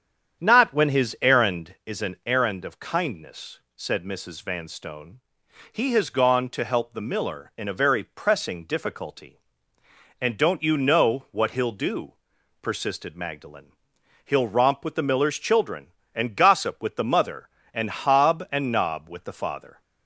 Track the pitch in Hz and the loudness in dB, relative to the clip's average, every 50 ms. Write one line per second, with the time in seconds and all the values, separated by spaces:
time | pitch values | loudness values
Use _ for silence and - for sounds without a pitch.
0 | _ _ _ _ _ _ _ _ 160 196 233 247 233 - 135 147 151 147 135 139 | _ _ _ _ _ _ _ _ 2 6 6 6 6 4 2 2 2 4 4 2
1 | 127 110 - - - 127 135 127 113 101 90 85 82 - - _ _ 110 107 - | 0 0 -4 0 2 4 6 6 4 2 0 -4 -8 -12 -18 _ _ -10 -8 -6
2 | 110 92 90 _ _ 117 127 131 123 110 98 92 87 87 - _ - - - 175 | -6 -6 -6 _ _ -2 0 0 0 0 -2 -6 -10 -12 -12 _ -12 -4 -4 -2
3 | 180 143 98 80 80 - - - - - - _ _ _ _ - - - 113 95 | -2 -4 -8 -10 -16 -18 -18 -18 -18 -18 -18 _ _ _ _ -14 -4 -4 -4 -2
4 | 87 98 98 92 - 92 82 - - 98 90 87 82 80 - - - 82 76 76 | -2 -6 -8 -8 -8 -12 -14 -12 -8 -6 -6 -6 -8 -10 -14 -14 -12 -12 -12 -12
5 | 73 82 101 127 _ _ _ _ _ _ _ - - - _ - 254 277 233 226 | -16 -18 -20 -20 _ _ _ _ _ _ _ -20 -20 -12 _ -4 -4 0 0 0
6 | 175 - - 131 127 127 127 123 127 123 - - 120 120 127 120 117 _ _ 113 | 0 0 0 2 4 4 4 2 0 -4 -6 -6 -4 0 0 -2 -2 _ _ -8
7 | 104 120 175 220 156 95 78 71 71 - _ - 104 101 92 98 139 143 131 110 | -6 -4 -4 -4 -4 -4 -6 -8 -14 -18 _ -8 -8 -8 -2 0 2 2 2 0
8 | 92 _ _ - - 202 214 - - - 92 85 82 90 147 165 - 104 - - | -2 _ _ -2 0 2 2 2 0 -8 -8 -8 -6 -6 -6 -4 -4 -6 -8 -8
9 | 87 76 _ - - 67 _ _ _ _ _ _ _ _ _ _ _ _ _ _ | -12 -12 _ -16 -20 -20 _ _ _ _ _ _ _ _ _ _ _ _ _ _
10 | _ _ _ _ 127 123 113 98 147 165 185 - 160 156 156 143 135 135 156 170 | _ _ _ _ -4 -4 0 2 2 2 2 0 0 0 0 2 4 4 4 6
11 | 139 117 117 135 - _ - 104 110 110 - 127 127 120 107 101 135 196 226 165 | 4 4 2 -2 -8 _ 0 0 0 0 2 -2 -2 -2 -2 -4 -6 -4 -4 -6
12 | 78 - _ _ _ _ _ _ _ _ _ _ - 117 107 - - 110 95 - | -10 -12 _ _ _ _ _ _ _ _ _ _ -6 -6 -6 -4 -4 -6 -6 -6
13 | - 87 76 87 90 85 80 76 - 73 73 71 71 73 _ _ _ _ _ _ | -12 -14 -10 -8 -10 -10 -10 -12 -16 -18 -20 -20 -20 _ _ _ _ _ _ _
14 | _ _ _ _ _ - 139 135 127 107 92 120 123 135 139 - - 160 - - | _ _ _ _ _ 0 2 2 2 2 2 4 4 4 2 0 -6 -6 -4 -2
15 | 147 139 135 127 143 151 143 - - - 220 226 180 110 92 73 69 73 _ _ | 0 0 2 2 0 0 -2 -6 -2 2 2 2 2 0 -8 -12 -12 _ _ _
16 | _ _ _ 113 117 123 101 95 165 196 190 - - 92 - _ 113 107 _ - | _ _ _ -4 -4 -4 2 6 6 6 6 4 0 -6 -6 _ -6 -4 _ -2
17 | 113 113 151 180 139 101 76 65 - _ _ _ _ _ _ 117 113 104 - - | -2 2 2 2 2 0 -6 -12 -14 _ _ _ _ _ _ -6 -6 -4 -6 -2
18 | - 143 139 139 143 156 165 160 180 - 143 143 143 127 117 107 92 82 80 78 | 2 4 6 6 6 4 2 0 -6 -6 -6 -4 -2 0 0 2 0 0 -2 -6
19 | 78 80 85 85 _ 98 - - - 82 71 71 - - - _ _ _ _ _ | -10 -12 -14 -10 _ -12 -8 -6 -6 -6 -6 -6 -12 -18 -20 _ _ _ _ _
20 | _ | _